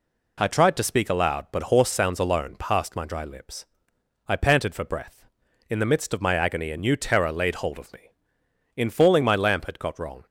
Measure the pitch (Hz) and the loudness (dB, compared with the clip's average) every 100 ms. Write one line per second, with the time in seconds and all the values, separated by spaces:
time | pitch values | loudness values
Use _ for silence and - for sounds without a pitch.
0 | _ _ _ - 104 - 156 143 - 123 | _ _ _ -2 0 4 2 2 -2 -2
1 | 107 90 85 71 - 90 76 123 123 - | 0 2 2 0 -6 -8 2 4 4 2
2 | 92 90 90 87 69 - - 98 90 90 | -2 0 0 0 -2 -12 -2 -2 -2 -8
3 | 80 80 76 67 - - - _ _ _ | -8 -8 -8 -14 -16 -18 -18 _ _ _
4 | _ _ - 98 139 143 104 - - - | _ _ -4 0 4 4 2 -6 -6 -6
5 | - _ _ _ _ _ _ 107 110 156 | -8 _ _ _ _ _ _ -2 0 0
6 | - 98 95 87 87 82 80 82 104 139 | -2 -2 0 0 0 -2 -6 -4 -2 -2
7 | - 107 82 80 90 - 85 71 - - | 0 0 0 0 -4 -2 -8 -8 -18 -20
8 | _ _ _ _ _ _ _ - 113 - | _ _ _ _ _ _ _ -6 -6 4
9 | 170 170 120 101 104 92 - - 85 - | 6 6 4 4 2 0 -4 -8 -8 -6
10 | 78 65 _ | -10 -12 _